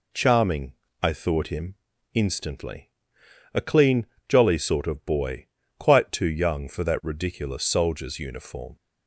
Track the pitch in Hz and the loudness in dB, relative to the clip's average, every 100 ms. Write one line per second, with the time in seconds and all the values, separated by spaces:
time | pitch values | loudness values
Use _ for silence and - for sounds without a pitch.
0 | _ - 135 120 101 76 67 _ _ _ | _ -2 2 4 4 -2 -6 _ _ _
1 | 85 76 - 80 - 78 90 - _ _ | -2 -2 0 0 -2 -6 -8 -14 _ _
2 | _ 113 101 - 80 71 64 50 _ _ | _ -2 -2 -2 -8 -10 -12 -12 _ _
3 | _ _ _ - _ - - 156 139 127 | _ _ _ -20 _ -6 2 4 6 4
4 | - _ _ 127 113 82 - 76 76 73 | -2 _ _ 4 6 2 0 -2 -2 -6
5 | - 73 65 64 _ _ _ _ - 135 | -4 -2 -2 -8 _ _ _ _ 4 4
6 | - - 85 78 85 73 69 - 82 80 | 4 -4 -2 0 -2 -2 -8 -4 -2 -2
7 | 80 78 90 - 71 64 - - 85 76 | -4 -4 -6 -6 -8 -6 -2 0 0 -2
8 | 64 - 69 62 - 69 62 - _ _ | -10 -10 -10 -12 -12 -14 -14 -16 _ _